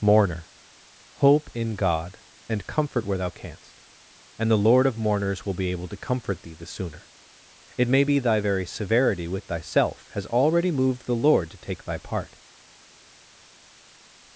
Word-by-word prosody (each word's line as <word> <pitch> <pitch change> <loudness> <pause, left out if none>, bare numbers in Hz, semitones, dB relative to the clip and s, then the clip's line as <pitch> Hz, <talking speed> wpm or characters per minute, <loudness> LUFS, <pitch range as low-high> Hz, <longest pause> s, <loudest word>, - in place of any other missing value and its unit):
Mourner, 100 -6 +4 0.6
hope 145 +2 +4
in 115 -2 -3
God, 85 -2 -2 0.3
and 110 -3 -3
comfort 145 -7 -2
where 100 -2 -2
thou 90 -1 -2
canst, - - -15 0.5
and 115 0 -1
the 110 - +5
lord 120 +6 +5
of 125 -4 -1
mourners 100 -3 -1
will 100 - -2
be 95 0 -2
able 90 0 -5
to - - -9
comfort 125 -8 -4
thee 80 -1 -14
the 85 +1 -14
sooner. 85 -4 -9 0.6
It 125 0 +1
may 135 +2 +5
be 140 0 +3
thy 115 -5 +2
very 100 -2 0
severity 105 -3 0
with 95 +2 -5
thyself, 85 -2 -1
has 100 0 -6
already 165 +8 +3
moved 130 -2 0
the 120 - 0
Lord 115 - +3
to - - -16
take - - -8
thy - - -4
part. - - -6
105 Hz, 165 wpm, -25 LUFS, 95-125 Hz, 0.6 s, the